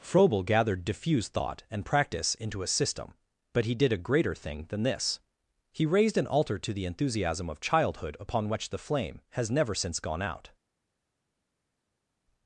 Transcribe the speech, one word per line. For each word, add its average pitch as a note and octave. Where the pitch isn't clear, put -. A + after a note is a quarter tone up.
Froebel E3
gathered G#2
diffused A#2
thought -
and G#2
practice C3+
into G2+
a F2
system, -
but A#2+
he A#2+
did A#2+
a F#2+
greater A#2
thing D2+
than G#2
this. -
He -
raised G3+
an E3
altar C3+
to G#2
the G2
enthusiasm F2+
of D2+
childhood F#2
upon G#2+
which G#2+
the F#2+
flame A#2+
has A2+
never B2
since F2
gone E2
out. -